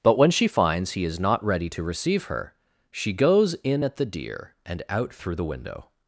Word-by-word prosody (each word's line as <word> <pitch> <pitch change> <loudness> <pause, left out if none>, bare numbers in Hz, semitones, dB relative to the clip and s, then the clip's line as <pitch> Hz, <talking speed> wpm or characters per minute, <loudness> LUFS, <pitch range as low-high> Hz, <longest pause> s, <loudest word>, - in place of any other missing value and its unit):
But 115 - +7
when 145 +5 +8
she 225 +6 +4
finds 90 - +1
he 95 - -3
is 85 +1 -5
not 100 +2 +1
ready 90 -5 -1
to 85 - -7
receive 160 - -1
her, - - -7 0.4
she 105 - -3
goes 180 - +5
in 140 +2 0
at 140 - -3
the 140 - 0
deer 90 -9 -10
and - - -8
out - - -3
through 85 - -7
the 85 - -4
window." 65 -5 -10
100 Hz, 215 wpm, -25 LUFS, 85-145 Hz, 0.4 s, when